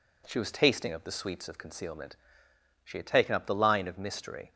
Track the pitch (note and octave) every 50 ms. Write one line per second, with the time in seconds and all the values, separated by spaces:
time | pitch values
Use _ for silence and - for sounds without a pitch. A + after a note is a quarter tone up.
0 | _ _ _ _ - - - B2+ G#2 - - - D3+ C#3+ A2+ - - - D#2+ D#2+
1 | - - - - - G2 F2+ - - - E2 - - D#2+ E2 - G2 E2+ D#2 D#2
2 | C#2 C#2+ - _ _ _ _ - _ _ _ _ _ _ _ _ _ - - F#2
3 | - - - C3 A2+ - A2+ F#2 - - G2+ G2+ G#2+ G#2+ G#2+ G2+ F#2 F2+ F2+ G2
4 | F#2+ G#2 - - - - - - - - _